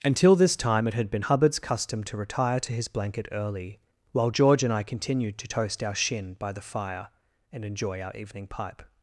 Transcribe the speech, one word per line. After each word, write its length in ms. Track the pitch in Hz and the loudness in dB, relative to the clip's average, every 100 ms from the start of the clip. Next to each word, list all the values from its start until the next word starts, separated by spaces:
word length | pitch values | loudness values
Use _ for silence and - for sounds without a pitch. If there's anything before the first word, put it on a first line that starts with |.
Until 320 | 143 131 185 | 2 6 8
this 200 | 185 180 | 8 6
time 320 | - 123 110 113 | 4 2 2 2
it 80 | |
had 160 | 110 104 | 0 -2
been 100 | 107 | -2
Hubbard's 400 | 101 139 151 - | 2 4 4 2
custom 460 | - 117 - 110 | -4 -4 -4 -6
to 120 | 107 104 | -6 -8
retire 440 | 101 - 123 127 | -6 -2 0 0
to 120 | - | -2
his 140 | 120 117 | -6 -4
blanket 400 | 113 101 107 - | -4 -4 -6 -8
early, 480 | 104 104 101 90 104 _ _ _ | -6 -6 -6 -10 -14 _ _ _
while 180 | 131 117 | 0 0
George 340 | 110 139 139 | 6 6 6
and 100 | 127 | 4
I 100 | 107 | 0
continued 560 | 101 117 - 131 110 104 | -4 -8 -4 -2 -2 -6
to 100 | - | -8
toast 380 | - 104 - | -4 -4 -4
our 100 | 107 | -6
shin 400 | 101 - 113 95 | -4 -4 -4 -8
by 180 | 92 101 | -10 -10
the 100 | 101 | -10
fire 460 | - 110 98 92 - _ _ _ _ | -10 -8 -8 -10 -14 _ _ _ _
and 120 | 127 | -12
enjoy 360 | 104 101 107 92 | -10 -6 -6 -6
our 160 | 92 107 | -10 -12
evening 320 | 104 101 98 | -14 -14 -12
pipe. 340 | - 95 - - _ | -10 -10 -12 -20 _